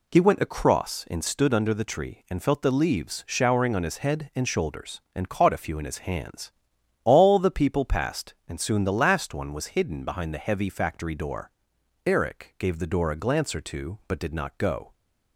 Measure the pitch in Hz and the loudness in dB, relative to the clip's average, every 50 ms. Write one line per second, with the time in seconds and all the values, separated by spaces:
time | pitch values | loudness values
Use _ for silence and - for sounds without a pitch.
0 | _ _ - 170 180 208 185 - 123 - - - - 143 101 65 - - - - | _ _ 4 6 6 6 4 4 -2 -4 -4 2 4 4 4 4 2 -4 -10 -10
1 | - - 87 82 - - - - 139 143 123 107 107 107 110 104 110 - - - | -8 -6 -6 -4 -4 -4 0 2 2 4 4 2 2 0 0 -2 -4 -6 -6 -6
2 | 69 - - _ _ _ 92 90 - 131 147 - - 139 127 139 156 180 131 85 | -6 -8 -8 _ _ _ -8 -2 0 0 0 2 2 2 2 4 2 2 2 -2
3 | - - - - - - - - 131 123 127 123 127 123 110 92 85 78 - - | -2 -6 -10 -12 -10 -8 -2 2 2 2 4 2 2 2 0 0 -2 -2 -4 -4
4 | - 139 151 156 147 139 _ 131 127 - - 104 82 76 - - - - - - | -2 -2 -2 -4 -6 -8 _ -4 -2 -2 0 -2 -2 -2 -4 -10 -14 -14 -16 -16
5 | _ _ _ 92 92 - - - 175 165 - - - - 80 76 76 123 - - | _ _ _ -6 -6 -6 2 4 4 4 4 2 -6 -6 -6 -6 -6 -8 -8 -8
6 | - - 92 78 57 - - - - - _ _ _ _ _ _ _ _ _ _ | -6 -4 -4 -4 -6 -8 -14 -16 -16 -18 _ _ _ _ _ _ _ _ _ _
7 | _ 113 131 156 190 196 202 196 180 190 - - 147 131 - 139 131 - - 90 | _ 6 8 8 8 8 6 4 2 0 2 2 0 2 2 0 0 0 0 0
8 | 69 60 - - - - - _ _ - 85 82 - - 110 104 98 98 98 110 | 0 -4 -6 -10 -14 -14 -20 _ _ -12 -8 -8 -2 0 2 2 2 2 2 2
9 | 139 175 196 175 - - - - - 71 143 151 - - - 185 190 117 80 69 | 2 2 2 0 -2 -8 -8 -8 -8 -6 -8 -8 -10 -4 -2 -2 -2 -2 -4 -6
10 | 65 71 - 90 85 80 76 76 - - 107 95 104 95 - - 98 80 - - | -6 -6 -6 -4 -4 -4 -6 -6 -4 -4 -2 -2 -2 -4 -2 -2 -4 -4 -2 -4
11 | 87 82 78 73 87 71 64 52 - - _ _ _ _ _ _ _ _ _ _ | -6 -6 -4 -4 -4 -6 -6 -8 -10 -14 _ _ _ _ _ _ _ _ _ _
12 | _ 180 196 143 82 - - _ - - _ _ - 92 85 80 90 80 92 90 | _ 0 0 0 0 -2 -6 _ -20 -20 _ _ -2 -2 0 -2 -4 -2 0 0
13 | 85 78 76 80 87 117 143 160 147 - - 80 - - - 71 67 78 104 - | 0 0 -2 -2 -2 0 0 0 -2 -2 -6 -8 -8 -8 -8 -8 -8 -8 -10 -12
14 | _ _ 92 76 - 78 78 80 71 71 _ _ 110 92 69 - - - _ _ | _ _ -6 -6 -4 -6 -4 -4 -6 -6 _ _ -2 -2 -2 -2 -6 -14 _ _
15 | _ _ _ _ _ _ _ | _ _ _ _ _ _ _